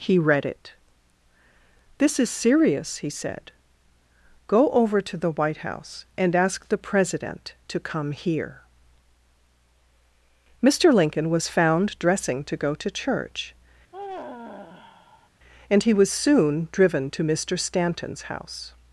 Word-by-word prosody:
He 190 Hz, -, +2 dB
read 150 Hz, -5 st, +3 dB
it. -, -, -11 dB, 1.3 s
"This 290 Hz, +1 st, +2 dB
is 245 Hz, -5 st, +2 dB
serious," 295 Hz, +7 st, +2 dB
he 150 Hz, -, -7 dB
said. 145 Hz, -, -9 dB, 1.0 s
"Go 235 Hz, +8 st, +4 dB
over 225 Hz, -5 st, +3 dB
to 195 Hz, 0 st, -7 dB
the 175 Hz, 0 st, -2 dB
White 155 Hz, -1 st, -2 dB
House -, -, -11 dB
and 180 Hz, -2 st, +1 dB
ask 185 Hz, +1 st, +1 dB
the 210 Hz, -, 0 dB
President 185 Hz, -4 st, -3 dB
to 180 Hz, -, -6 dB
come 155 Hz, -4 st, -6 dB
here." 155 Hz, +3 st, -5 dB, 2.0 s
Mister 290 Hz, +6 st, +6 dB
Lincoln 160 Hz, -5 st, +2 dB
was 165 Hz, 0 st, 0 dB
found 170 Hz, +4 st, +2 dB
dressing 170 Hz, -6 st, 0 dB
to 160 Hz, -, -6 dB
go 145 Hz, -2 st, -3 dB
to 205 Hz, -, -6 dB
church, 260 Hz, +7 st, -5 dB, 2.1 s
and 200 Hz, 0 st, +4 dB
he 230 Hz, -1 st, +4 dB
was 195 Hz, -1 st, +5 dB
soon 165 Hz, -, +2 dB
driven 165 Hz, -8 st, +2 dB
to 175 Hz, -, -4 dB
Mister 160 Hz, +3 st, -1 dB
Stanton's 175 Hz, 0 st, -3 dB
house. 65 Hz, +1 st, -11 dB
175 Hz, 125 wpm, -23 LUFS, 155-205 Hz, 2.1 s, Mister